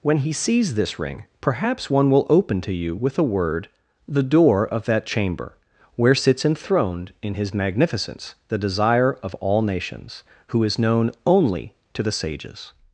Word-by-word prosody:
When 150 0 +3
he 155 +2 -1
sees 230 - +1
this 105 -1 -2
ring, 70 -6 -8 0.2
perhaps 240 - -2
one 140 0 +4
will 135 +1 +5
open 150 - +3
to 95 - -5
you 85 -2 -4
with 130 +8 -3
a 170 - +4
word 90 - -2 0.4
the 140 -1 +1
door 140 -7 +5
of 115 -1 -5
that 110 -2 0
chamber, 95 -7 -4 0.4
where 120 +3 +5
sits 130 +1 +2
enthroned 140 - -1
in 105 -1 -5
his 100 -1 -5
magnificence 95 -2 -2
the 110 - -2
Desire 110 +6 +2
of 95 - -8
all 100 +3 0
Nations, 95 -4 -6 0.2
who 115 -1 +1
is 105 0 -1
known 115 0 +2
only 165 - +2 0.2
to - - -3
the - - -2
Sages.' 75 -3 -7
115 Hz, 170 wpm, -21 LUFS, 95-140 Hz, 0.4 s, will